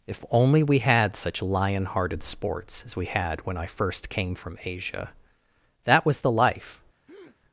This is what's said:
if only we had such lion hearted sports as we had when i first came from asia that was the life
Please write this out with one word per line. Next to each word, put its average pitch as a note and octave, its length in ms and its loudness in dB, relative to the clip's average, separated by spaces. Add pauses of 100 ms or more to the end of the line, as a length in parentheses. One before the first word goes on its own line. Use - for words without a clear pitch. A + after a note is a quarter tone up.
if - 240 -10
only C3 320 6
we C#3+ 160 4
had A2+ 360 2
such - 260 0
lion F#2+ 440 0
hearted F2+ 380 -2
sports - 640 -4
as - 100 -8
we F2+ 100 -4
had E2+ 400 -4
when F#2 120 -6
i E2 80 -6
first - 440 -2
came F2+ 260 -4
from F2 280 -12
asia F#2 500 -8 (720)
that C3 200 6
was D3 160 0
the C3 100 2
life - 520 0 (680)